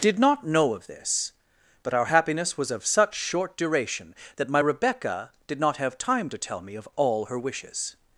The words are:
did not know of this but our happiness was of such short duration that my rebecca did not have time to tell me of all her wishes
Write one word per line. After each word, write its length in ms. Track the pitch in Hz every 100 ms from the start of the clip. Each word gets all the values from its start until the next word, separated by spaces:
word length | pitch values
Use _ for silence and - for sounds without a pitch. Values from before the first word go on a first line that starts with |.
did 160 | 208 202
not 260 | 269 285
know 300 | 156 160 147
of 140 | 101 -
this 440 | - - - - _ _ _ _ _
but 100 | -
our 120 | 123
happiness 520 | 117 165 160 156 175 -
was 140 | 127
of 160 | 117 -
such 260 | - 208
short 420 | - - 175 185
duration 600 | - 165 156 110 - 82 - - -
that 120 | 131
my 100 | 143
rebecca 760 | 147 147 247 247 110 92 113 _ -
did 100 | 143
not 160 | 151
have 240 | 143 135 -
time 300 | - 254 170
to 80 | 107
tell 240 | - 95
me 160 | 95 107
of 100 | -
all 300 | - 139 110
her 120 | 104 123
wishes 600 | 131 - - - - _ _